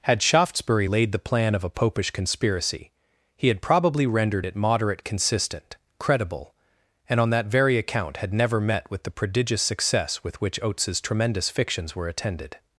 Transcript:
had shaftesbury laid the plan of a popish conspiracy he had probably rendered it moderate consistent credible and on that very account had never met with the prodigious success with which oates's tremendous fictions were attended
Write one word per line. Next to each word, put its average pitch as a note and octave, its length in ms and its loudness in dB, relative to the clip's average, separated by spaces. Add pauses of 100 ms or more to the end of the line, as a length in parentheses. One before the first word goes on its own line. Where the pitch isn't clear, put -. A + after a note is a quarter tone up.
had A#2+ 180 4
shaftesbury A#2+ 640 2
laid G#2+ 260 2
the G2+ 80 -2
plan A2 380 0
of F#2 80 -2
a F2+ 60 -4
popish - 420 0
conspiracy F2+ 800 -4 (440)
he C3+ 120 2
had A2 140 0
probably D#3 440 4
rendered A2 400 2
it F#2+ 120 -6
moderate G#2+ 500 0
consistent - 720 -4 (220)
credible F#2+ 540 -2 (540)
and A#2+ 100 2
on A#2 120 4
that A#2 160 2
very C3 320 4
account G2+ 400 -4
had G2+ 160 -4
never A2+ 260 2
met G#2 320 -2
with G2 120 -8
the C3 60 -6
prodigious A2+ 520 -2
success - 600 -2
with - 200 -8
which G2+ 200 -4
oates's G2+ 380 -4
tremendous A2 500 -2
fictions - 460 -4
were E2+ 140 -4
attended E2+ 480 -6 (220)